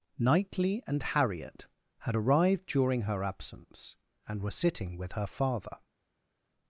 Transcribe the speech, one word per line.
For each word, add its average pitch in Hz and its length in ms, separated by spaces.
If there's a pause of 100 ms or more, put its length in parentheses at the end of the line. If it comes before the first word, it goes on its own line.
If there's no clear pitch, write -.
(180)
Knightley 185 680
and 143 160
Harriet 98 640 (320)
had 110 180
arrived 151 500
during 127 360
her 101 200
absence, - 760 (320)
and 104 120
were 104 100
sitting 95 440
with 90 160
her 104 160
father. 131 520 (920)